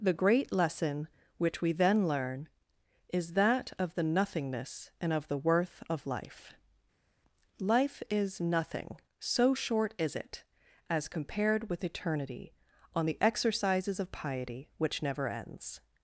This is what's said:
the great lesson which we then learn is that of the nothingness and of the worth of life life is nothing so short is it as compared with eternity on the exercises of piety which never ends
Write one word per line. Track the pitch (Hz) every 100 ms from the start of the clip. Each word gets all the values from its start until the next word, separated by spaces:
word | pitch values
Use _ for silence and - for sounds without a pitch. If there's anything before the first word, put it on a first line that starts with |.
the | 196
great | 165 190 247 277
lesson | 190 165 - 156 147 151 _ _ _
which | 170 -
we | 170
then | 165 180 214 180
learn | 143 131 131 156 _ _ _ _ _ _
is | 180 170
that | 175 208 254 - -
of | 175 -
the |
nothingness | 160 170 202 170 139 127 135 - - _
and | 170
of | 156 147
the | 143
worth | 160 170 180 - -
of | 160 139
life | 120 - - - - _ _ _ _ _ _ _ _ _ _
life | 190 233 277 - -
is | 208 196 -
nothing | 170 170 160 - - - _ _
so | - - 247
short | 262 - 226 220 -
is | 156 -
it | - - _ _ _ _ _
as | 165 -
compared | 165 147 202 214 214 208
with | 175
eternity | 175 - 175 151 135 120 - _ _ _ _ 170
on | 160
the | -
exercises | 226 226 233 - 196 185 196 190
of | 185
piety | - 147 131 123 120 143 _
which | 156 -
never | 143 135 131
ends | 113 - - - - _ _